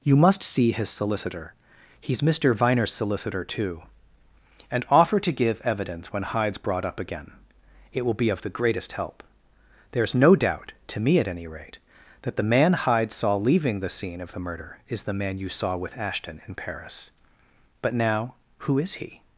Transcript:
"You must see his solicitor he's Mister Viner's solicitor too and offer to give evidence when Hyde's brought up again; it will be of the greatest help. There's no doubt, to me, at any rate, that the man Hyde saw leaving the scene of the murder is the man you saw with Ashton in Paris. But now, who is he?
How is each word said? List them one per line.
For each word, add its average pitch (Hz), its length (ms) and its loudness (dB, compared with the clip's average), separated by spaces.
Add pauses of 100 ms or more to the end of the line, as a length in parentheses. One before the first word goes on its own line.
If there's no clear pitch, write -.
"You 139 120 6
must 175 260 6
see 117 300 4
his 107 180 -2
solicitor 95 640 -4 (460)
he's - 240 -2
Mister 147 320 4
Viner's 120 380 2
solicitor 101 500 -2
too 90 400 -4 (880)
and 123 180 -4
offer 165 300 6
to 185 120 -2
give 117 320 0
evidence 95 480 -4
when 98 120 -4
Hyde's 107 340 -2
brought 92 280 -2
up 90 140 -6
again; 78 340 -10 (600)
it 127 100 -2
will 117 120 0
be 113 140 0
of 95 140 -2
the 104 60 -6
greatest 113 440 -2
help. - 320 -8 (680)
There's 117 240 0
no 151 220 8
doubt, 87 340 -2 (160)
to - 140 -6
me, 151 180 4
at 107 80 0
any 85 220 -8
rate, 78 300 -16 (420)
that - 160 -6
the 104 80 0
man 139 300 4
Hyde 113 360 0
saw 101 240 2
leaving 113 460 2
the 92 80 -4
scene 90 320 -6
of 87 100 -10
the - 80 -10
murder 87 480 -10
is 117 160 -6
the 104 100 -4
man 98 240 -4
you 95 120 -6
saw 92 280 -2
with 90 200 -8
Ashton 92 500 -6
in 98 80 -10
Paris. - 560 -10 (680)
But 120 120 -2
now, 113 420 0 (240)
who 135 200 0
is 180 240 -2
he? - 180 -16 (160)